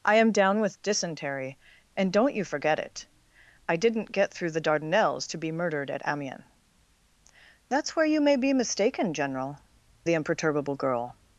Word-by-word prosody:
I 205 +1 +5
am 225 0 +7
down 200 0 +4
with 200 -4 -2
dysentery, 145 -10 -3 0.4
and 190 -1 +1
don't 230 +9 +4
you 205 - -2
forget 155 -1 0
it. - - -9 0.6
I 170 - +4
didn't 225 +4 0
get 200 0 +1
through 175 - -4
the 165 0 -3
Dardanelles 155 +7 +2
to 180 - -7
be 160 -1 -5
murdered 160 -4 -3
at - - -6
Amiens." 145 -2 -4 1.3
"That's 280 +5 -1
where 320 -1 +4
you 310 0 +3
may 290 -1 +5
be 270 +1 +2
mistaken, 235 - +1
general," 140 -1 -4 0.5
the 170 0 +3
imperturbable 150 -2 -1
girl. 125 -2 -3
170 Hz, 165 wpm, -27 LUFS, 145-215 Hz, 1.3 s, am